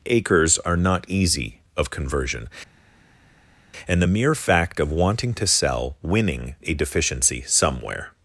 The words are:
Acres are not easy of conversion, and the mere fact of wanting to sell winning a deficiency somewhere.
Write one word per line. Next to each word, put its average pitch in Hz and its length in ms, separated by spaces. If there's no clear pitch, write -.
Acres 90 520
are 87 180
not 90 300
easy 82 520
of 76 140
conversion, 65 580
and 87 120
the 90 60
mere 110 300
fact 90 440
of 76 140
wanting 101 420
to 104 120
sell 65 560
winning 80 640
a 85 100
deficiency 71 720
somewhere. 62 640